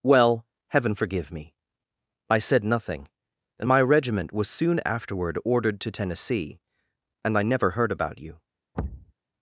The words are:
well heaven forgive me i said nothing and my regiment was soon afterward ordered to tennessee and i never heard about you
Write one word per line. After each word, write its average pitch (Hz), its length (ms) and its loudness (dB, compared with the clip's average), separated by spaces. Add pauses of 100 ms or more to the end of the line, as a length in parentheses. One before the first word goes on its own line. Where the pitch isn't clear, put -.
well 120 420 4 (240)
heaven 120 260 2
forgive 90 360 -4
me 78 220 -12 (760)
i 113 100 4
said 117 240 2
nothing 104 440 -2 (520)
and 117 100 -2
my 131 140 6
regiment 127 500 2
was 104 160 -2
soon 170 380 -2
afterward 90 580 -4
ordered 113 380 0
to 110 100 -6
tennessee 87 680 -4 (640)
and 110 140 0
i 101 40 2
never 107 300 0
heard 113 200 0
about 78 260 -4
you 78 220 -16 (1000)